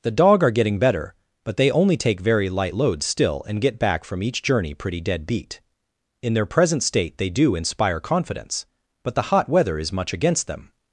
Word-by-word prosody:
The 115 - -1
dog 185 - +6
are 125 - +5
getting 105 -3 +1
better, 130 0 +1 0.3
but - - -7
they 135 +1 +5
only 170 +1 +3
take 110 -9 0
very 105 -1 +1
light 95 -1 -3
loads - - -1
still - - 0
and 105 0 -5
get 130 -4 0
back 90 -4 0
from 95 -1 -7
each 120 +2 -3
journey 115 - 0
pretty 85 +3 -7
dead 85 -3 -4
beat. - - -6 0.6
In 115 -2 -1
their 110 -2 +1
present 165 - +2
state 80 - 0
they 95 - -2
do 140 - +2
inspire 85 -1 -1
confidence, - - -3 0.4
but - - -5
the - - +1
hot - - +2
weather 80 - +2
is 80 +1 -4
much 95 -2 -4
against 165 +1 +1
them. - - -11
105 Hz, 210 wpm, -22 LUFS, 90-135 Hz, 0.6 s, dog